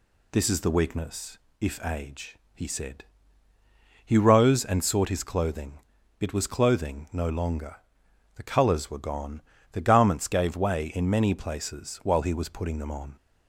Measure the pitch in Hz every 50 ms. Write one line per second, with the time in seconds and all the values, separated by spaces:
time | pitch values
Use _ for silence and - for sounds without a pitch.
0 | _ _ _ _ _ _ - 113 - - 98 80 - 90 78 87 82 78 - 85
1 | 82 - - - - - - _ _ _ _ _ 110 95 - - - 85 80 73
2 | 69 69 69 - - - - _ _ _ _ - 85 78 - - 76 67 69 -
3 | - _ _ _ _ _ _ _ _ _ _ _ _ _ _ _ _ _ _ _
4 | _ - 113 110 104 113 110 110 117 131 135 123 - - 95 95 - - - 101
5 | 95 - 95 - - - - 92 82 82 73 78 73 71 71 76 _ _ _ _
6 | _ _ _ _ 107 - - 101 95 - - - 120 123 127 95 78 71 67 71
7 | 76 - - 87 85 82 80 82 87 87 82 73 73 71 - - _ _ _ _
8 | _ _ _ _ _ _ _ - - - - 143 135 110 85 76 71 - 78 71
9 | - 73 73 73 71 71 76 78 _ _ _ _ _ _ - - 82 - 113 117
10 | 117 104 85 69 - - - 92 90 87 82 90 92 101 92 80 78 80 - 90
11 | 87 92 101 110 110 101 95 - - - 78 73 - - 73 71 71 - - -
12 | - 98 87 82 76 90 82 80 82 - - - 90 82 80 78 73 76 73 71
13 | 69 69 69 _ _ _ _ _ _